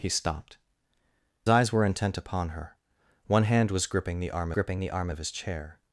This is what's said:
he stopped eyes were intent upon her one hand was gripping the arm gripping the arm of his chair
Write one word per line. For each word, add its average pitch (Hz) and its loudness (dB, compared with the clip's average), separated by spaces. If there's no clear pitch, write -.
he 95 -2
stopped - -4
eyes 117 6
were 110 4
intent 98 0
upon 87 -4
her 80 -12
one 107 6
hand 110 4
was 92 0
gripping 90 -2
the 90 -4
arm 85 -4
gripping 92 -2
the 95 -4
arm 90 -4
of 80 -6
his 80 -8
chair 78 -10